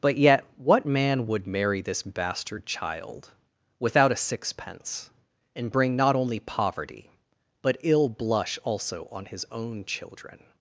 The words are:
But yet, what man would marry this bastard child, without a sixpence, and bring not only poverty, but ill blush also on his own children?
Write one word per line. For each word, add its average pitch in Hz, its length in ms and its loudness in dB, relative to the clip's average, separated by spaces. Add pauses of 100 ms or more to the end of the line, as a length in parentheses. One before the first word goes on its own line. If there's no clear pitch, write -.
But 139 160 2
yet, 143 260 8 (140)
what 165 300 4
man 139 420 2
would 107 180 0
marry 98 360 0
this 92 220 -4
bastard 92 640 -6
child, - 680 -8 (460)
without 127 340 6
a - 40 0
sixpence, - 920 -8 (440)
and 120 160 -6
bring 131 260 2
not 135 200 4
only 123 240 0
poverty, - 720 -4 (520)
but 131 180 0
ill 151 260 4
blush 113 560 0
also 95 480 -4
on 98 140 -10
his 98 260 -10
own 113 340 -8
children? - 580 -12 (180)